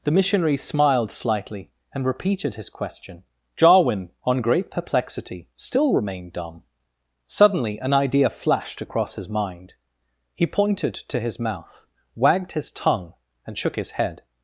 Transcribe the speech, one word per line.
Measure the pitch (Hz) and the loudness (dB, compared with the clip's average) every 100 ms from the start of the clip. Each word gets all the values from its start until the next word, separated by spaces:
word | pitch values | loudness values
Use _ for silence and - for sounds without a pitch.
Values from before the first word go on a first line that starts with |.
The | - | 2
missionary | 165 190 196 165 143 | 2 2 2 2 0
smiled | - 147 147 127 110 | 0 4 6 4 0
slightly, | - 120 107 - 101 82 _ _ | -2 -2 -2 -4 -12 -12 _ _
and | 135 | -2
repeated | 131 127 190 196 131 | -2 -2 -2 -2 -2
his | 104 - | -4 -10
question. | - 98 - - 87 _ _ _ | -6 -8 -8 -16 -18 _ _ _
Jarwin, | - 165 185 143 104 92 _ | 4 8 8 6 0 -6 _
on | - 127 | -2 0
great | 113 147 190 | 2 0 0
perplexity, | - - 131 - - - 90 - | -8 -2 -2 -2 -8 -8 -12 -14
still | - - 254 302 | -10 -2 2 2
remained | 170 104 92 90 | 2 0 -6 -8
dumb. | 87 85 85 _ _ _ _ _ _ _ | -8 -8 -12 _ _ _ _ _ _ _
Suddenly | - 208 180 113 107 | 4 4 4 -2 -4
an | 131 | 0
idea | 139 139 135 127 | 0 2 2 2
flashed | - - 139 - - | 2 0 0 -2 -10
across | - 113 107 | -6 -4 -4
his | - 90 | -6 -4
mind. | 104 98 87 90 _ _ _ _ _ _ | -4 -4 -8 -18 _ _ _ _ _ _
He | - 170 | -4 -2
pointed | - 208 202 135 | 0 0 0 -4
to | - - 123 | -6 -6 -4
his | 113 110 | -4 -4
mouth, | 117 92 - - _ _ _ - | -4 -6 -10 -20 _ _ _ 0
wagged | 131 185 185 | 2 2 -2
his | 160 - | -6 -6
tongue, | - 165 113 87 _ _ _ - | -2 0 0 -4 _ _ _ -10
and | 110 | -6
shook | - - | -4 -4
his | 98 | -6
head. | - 104 82 _ _ | -2 -4 -4 _ _